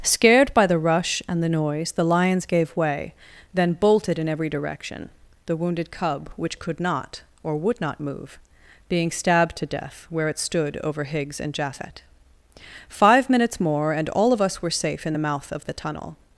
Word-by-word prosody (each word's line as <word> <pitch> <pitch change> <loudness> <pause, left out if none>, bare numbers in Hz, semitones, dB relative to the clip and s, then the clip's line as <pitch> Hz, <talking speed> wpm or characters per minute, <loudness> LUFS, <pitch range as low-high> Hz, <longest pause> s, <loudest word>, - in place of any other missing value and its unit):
Scared 255 +3 +7
by 225 -3 +8
the 175 -3 +2
rush 165 +1 +1
and 170 -2 -1
the 165 - 0
noise, 155 0 -1
the 175 - 0
lions 180 +2 +2
gave 165 -3 0
way, 160 0 -2 0.4
then 175 -2 +2
bolted 210 -2 +3
in 160 0 -3
every 155 0 -2
direction, 145 - -7 0.4
the 170 - -2
wounded 170 0 -4
cub, 160 -6 -4
which 165 - -5
could 165 -1 -7
not, 175 -1 -4 0.2
or 155 -1 -3
would 220 +10 -1
not 160 -4 -5
move, 140 -2 -10 0.5
being 170 -2 0
stabbed 170 0 +3
to 155 - -5
death - - -10
where 160 -2 -1
it 150 - -6
stood 155 -4 -2
over 150 -1 -3
Higgs 145 -1 -6
and 150 - -6
Japhet. 140 -1 -7 0.9
Five 245 +6 +6
minutes 235 -2 +3
more 155 -3 0
and 155 0 -2
all 225 +6 +3
of 235 - 0
us 190 -1 0
were 170 -2 -4
safe 160 0 -2
in 160 - -2
the 155 - -3
mouth 145 -2 -3
of - - -8
the - - -7
tunnel. - - -10
165 Hz, 190 wpm, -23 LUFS, 155-180 Hz, 0.9 s, by